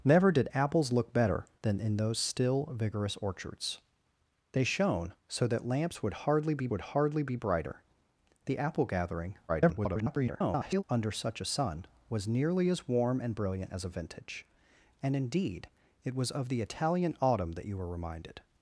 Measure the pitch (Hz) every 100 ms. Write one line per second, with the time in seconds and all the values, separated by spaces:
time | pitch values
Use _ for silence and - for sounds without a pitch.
0 | 131 170 190 151 110 139 143 170 135 120
1 | 117 120 113 - - _ 110 98 110 104
2 | 110 113 - - 127 135 147 123 113 104
3 | 101 - 101 90 - - - - _ _
4 | _ _ _ _ _ 131 123 - 196 87
5 | 85 - _ - 120 117 120 131 170 -
6 | 104 - - 151 151 143 127 104 - 143
7 | 147 151 139 123 104 85 76 - _ _
8 | _ _ _ _ - 127 147 160 131 90
9 | 87 85 87 - - 80 85 82 104 98
10 | 110 147 123 - 185 139 - 190 - 120
11 | 110 - 113 - - - 123 80 92 _
12 | _ 113 98 120 151 185 180 175 - 123
13 | 120 127 120 107 98 95 92 92 92 87
14 | 78 - - - - _ _ _ _ _
15 | 139 139 127 165 170 85 - _ _ _
16 | 135 127 123 147 127 123 104 - 160 180
17 | 175 - 131 113 85 85 104 98 87 87
18 | 85 82 78 - _ _